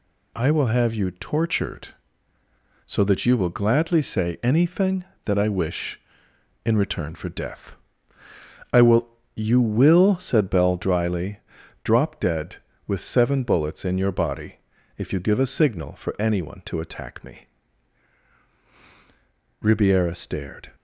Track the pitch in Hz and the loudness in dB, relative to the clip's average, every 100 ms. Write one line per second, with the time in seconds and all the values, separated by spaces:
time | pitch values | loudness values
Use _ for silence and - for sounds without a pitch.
0 | _ _ _ - 131 156 123 123 120 113 | _ _ _ -2 0 2 2 2 0 0
1 | 95 - - 151 170 - 67 50 - _ | -2 -4 -4 -2 0 -2 -4 -8 -16 _
2 | _ _ _ _ _ _ _ _ - - | _ _ _ _ _ _ _ _ -6 0
3 | 101 95 120 123 87 - 101 131 160 170 | 2 2 2 2 0 0 0 0 2 0
4 | 139 - 87 - 120 156 175 - 190 190 | 0 -2 -2 -2 0 2 0 0 -2 -2
5 | - _ - 101 107 98 80 - - - | -8 _ -2 0 0 0 -2 -4 -10 -12
6 | _ _ _ _ _ _ - 110 101 - | _ _ _ _ _ _ 0 0 0 -2
7 | 76 85 90 80 67 - - - _ _ | -8 -8 -8 -6 -8 -10 -20 -20 _ _
8 | _ _ - - - - - 127 120 117 | _ _ -20 -20 -20 -20 0 4 6 6
9 | - _ _ - 107 120 113 107 143 170 | 2 _ _ -8 0 2 2 4 6 6
10 | 190 185 - 113 98 92 90 90 95 90 | 4 2 0 0 2 2 2 0 0 0
11 | 87 87 92 104 _ - - _ - 117 | 0 -4 -6 -10 _ -20 -20 _ -2 0
12 | 156 - 98 82 80 - _ _ - 98 | 0 -2 -2 -2 -6 -14 _ _ -6 -4
13 | - 127 120 139 117 90 76 - 95 92 | 0 2 2 0 0 0 0 -4 -4 0
14 | 95 95 80 71 78 - _ _ _ - | -2 0 -2 -4 -10 -16 _ _ _ -10
15 | 95 92 95 107 131 - 151 98 73 - | -4 -2 0 0 0 2 0 0 -10 -8
16 | - - 110 104 76 - - 82 80 - | -8 -4 -2 -2 -4 -10 -8 -6 -6 -10
17 | 64 - 65 - _ _ _ _ _ _ | -12 -14 -18 -18 _ _ _ _ _ _
18 | _ _ _ _ _ _ _ _ - _ | _ _ _ _ _ _ _ _ -20 _
19 | _ _ _ _ _ _ 107 107 98 95 | _ _ _ _ _ _ 0 4 4 4
20 | 87 85 - 78 71 - - _ | 2 -2 -4 -4 -8 -14 -20 _